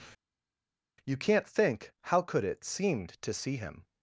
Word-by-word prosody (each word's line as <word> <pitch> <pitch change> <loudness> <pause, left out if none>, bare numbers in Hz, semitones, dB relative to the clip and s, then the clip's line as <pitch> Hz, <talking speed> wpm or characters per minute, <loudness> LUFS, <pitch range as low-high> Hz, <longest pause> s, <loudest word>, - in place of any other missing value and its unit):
You 135 0 -1
can't 205 +9 +3
think 215 -2 +2
how 175 0 +4
could 175 - -1
it 445 0 -3
seemed 175 - -1
to - - -3
see 135 +1 -3
him!" 110 -8 -10
175 Hz, 150 wpm, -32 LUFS, 135-205 Hz, -, how